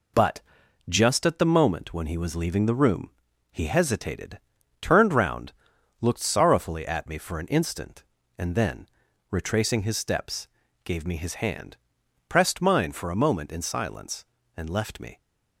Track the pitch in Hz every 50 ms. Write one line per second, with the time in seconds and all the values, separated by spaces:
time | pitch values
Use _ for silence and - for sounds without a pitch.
0 | _ _ _ 120 107 - - - _ _ _ _ _ _ _ _ _ - 87 95
1 | 110 120 131 - - 170 156 - 170 165 165 170 156 110 85 80 - - - 85
2 | 82 76 82 82 85 85 78 85 85 87 85 101 107 110 120 127 143 120 87 -
3 | - - _ _ _ _ _ _ _ _ _ - 82 76 - 170 180 139 110 90
4 | - - 58 - - - - - _ _ _ _ _ _ _ _ - - 156 196
5 | 226 208 160 123 101 73 60 60 60 - _ _ _ _ _ _ _ _ _ _
6 | 113 117 120 - - - - 104 160 175 135 90 - - 82 80 78 - 80 80
7 | - - 78 78 - - 85 80 85 - - 156 170 - - - 65 - - -
8 | _ _ _ _ _ _ _ - 90 87 85 113 110 92 - - - _ _ _
9 | _ _ _ _ _ _ - 90 - - - 107 110 - 127 113 95 113 107 -
10 | - - - - - - - - - _ _ _ _ _ _ _ _ - 90 82
11 | 76 87 87 73 85 85 - - 117 107 80 - - - - _ _ _ _ _
12 | _ _ _ _ _ _ - 165 185 - - - 175 190 190 143 95 76 69 -
13 | - 87 85 104 139 160 120 82 73 69 80 82 82 - - 123 110 69 52 52
14 | 50 - - - - _ _ _ _ _ _ - 82 80 87 104 107 - - -
15 | - 57 - _ _ _ _ _ _ _ _ _